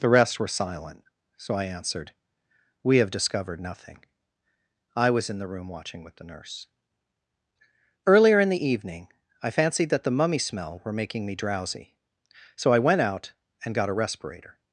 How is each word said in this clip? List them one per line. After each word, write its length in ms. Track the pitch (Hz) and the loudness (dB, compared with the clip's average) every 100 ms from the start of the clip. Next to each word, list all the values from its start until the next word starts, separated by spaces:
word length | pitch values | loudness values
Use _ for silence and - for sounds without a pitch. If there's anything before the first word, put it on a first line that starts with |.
The 80 | 123 | 8
rest 300 | 123 117 - | 6 6 0
were 80 | - | -6
silent, 560 | - 92 85 78 - _ _ _ _ | -4 -6 -6 -12 -16 _ _ _ _
so 160 | - | -6
I 120 | 101 | -4
answered: 480 | 95 87 - 87 73 _ _ _ _ _ _ _ | -4 -6 -8 -8 -10 _ _ _ _ _ _ _
"We 160 | 127 131 | 2 4
have 140 | 101 | 4
discovered 500 | 98 - 104 95 85 | 0 -4 -4 -6 -8
nothing. 460 | 90 87 - - _ _ _ _ _ _ _ _ _ | -10 -12 -16 -20 _ _ _ _ _ _ _ _ _
I 160 | 120 123 | 0 2
was 180 | 120 107 | 2 -2
in 100 | 101 | -8
the 80 | 95 | -8
room 180 | 92 92 | -10 -10
watching 380 | 85 82 90 | -12 -12 -16
with 100 | 82 | -18
the 80 | _ | _
Nurse. 460 | 85 78 - - - _ _ _ _ _ _ _ _ _ _ _ _ _ - | -18 -18 -16 -18 -18 _ _ _ _ _ _ _ _ _ _ _ _ _ 6
Earlier 320 | 202 220 208 | 8 8 6
in 100 | 196 | 4
the 160 | 185 | 2
evening 440 | 143 117 101 85 90 _ _ _ | 0 0 -2 -12 -16 _ _ _
I 80 | 117 | -2
fancied 380 | 135 160 - 160 | 2 0 0 0
that 160 | 139 | 0
the 60 | 139 | 0
mummy 280 | 127 165 151 | 0 0 0
smell 420 | - 101 80 87 | -4 -6 -8 -10
were 80 | 113 | -8
making 340 | 107 107 117 101 | -6 -6 -6 -8
me 80 | |
drowsy, 640 | 95 104 98 92 - - _ _ _ _ - - | -6 -4 -4 -6 -10 -14 _ _ _ _ -20 -20
so 180 | - 135 | -2 2
I 60 | 120 | 4
went 220 | 135 185 | 4 2
out 320 | 110 95 - _ _ _ | 0 -2 -10 _ _ _
and 100 | 113 | -4
got 140 | 113 101 | -2 -2
a 40 | |
respirator. 680 | 98 110 - 73 85 - _ _ | -2 -4 -6 -12 -14 -20 _ _